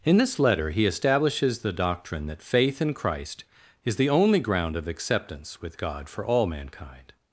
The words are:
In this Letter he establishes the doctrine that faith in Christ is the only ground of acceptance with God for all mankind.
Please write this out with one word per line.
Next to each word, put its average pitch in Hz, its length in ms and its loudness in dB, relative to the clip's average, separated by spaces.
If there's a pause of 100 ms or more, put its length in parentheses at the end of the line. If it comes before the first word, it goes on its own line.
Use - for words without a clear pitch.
In 170 140 6
this 254 220 2
Letter 87 320 2
he 104 160 2
establishes 139 720 2
the 107 120 -2
doctrine 87 540 -4
that 78 160 -8
faith 131 400 2
in 151 140 0
Christ 76 480 -6 (420)
is 110 120 -2
the 135 120 2
only 190 300 4
ground 87 360 0
of 80 120 -4
acceptance - 760 -6
with 85 180 -12
God 76 320 -6
for - 160 -10
all 117 220 2
mankind. 71 680 -12 (200)